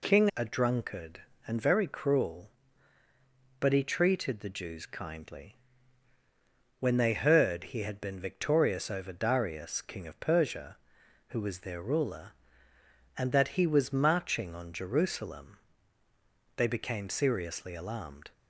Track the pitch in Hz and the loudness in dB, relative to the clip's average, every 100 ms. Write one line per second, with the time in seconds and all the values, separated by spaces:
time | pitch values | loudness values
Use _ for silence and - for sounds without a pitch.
0 | - 208 208 - 113 - 123 123 - 95 | 6 6 6 2 -4 2 2 2 -2 -8
1 | 82 82 - _ - 113 139 202 180 - | -10 -14 -20 _ -4 0 2 2 0 -2
2 | 143 143 95 85 101 _ _ _ _ _ | 2 2 2 -4 -16 _ _ _ _ _
3 | _ _ _ _ _ _ 139 139 139 - | _ _ _ _ _ _ 4 4 2 2
4 | 180 185 - 107 104 95 85 80 - - | 2 4 -2 -4 -6 -6 -8 -8 -10 -8
5 | 82 80 - 73 73 - _ _ _ _ | -8 -8 -10 -14 -14 -20 _ _ _ _
6 | _ _ _ _ _ _ _ _ 127 123 | _ _ _ _ _ _ _ _ 0 2
7 | 117 104 139 160 110 87 - 117 101 101 | 2 2 4 6 4 -2 -6 -6 -6 -6
8 | 101 95 92 - - 151 135 90 - 98 | -8 -6 -8 -6 0 2 2 0 -4 -6
9 | 92 90 113 131 101 78 76 - - 107 | -6 -2 0 2 0 -4 -8 -8 -8 -10
10 | 82 - - 170 143 85 71 90 _ _ | -10 -6 2 2 2 -2 -12 -18 _ _
11 | _ _ _ 117 101 90 95 87 95 156 | _ _ _ -4 -4 -4 -8 -6 -2 -2
12 | 123 80 92 _ _ _ _ _ _ _ | -2 -6 -14 _ _ _ _ _ _ _
13 | _ - 127 139 135 - 170 147 127 135 | _ -4 2 2 2 2 6 4 4 2
14 | 147 175 - - 90 85 85 87 92 127 | 4 2 0 -4 -4 -8 -8 -8 0 2
15 | 180 - 92 73 69 - _ _ _ _ | 0 -2 -8 -10 -14 -20 _ _ _ _
16 | _ _ _ _ _ - 120 113 - 110 | _ _ _ _ _ 0 0 0 -4 -6
17 | 98 - 139 107 85 - 92 85 90 113 | -6 0 2 2 -4 -8 -10 -8 -6 -6
18 | 78 71 - _ | -8 -12 -18 _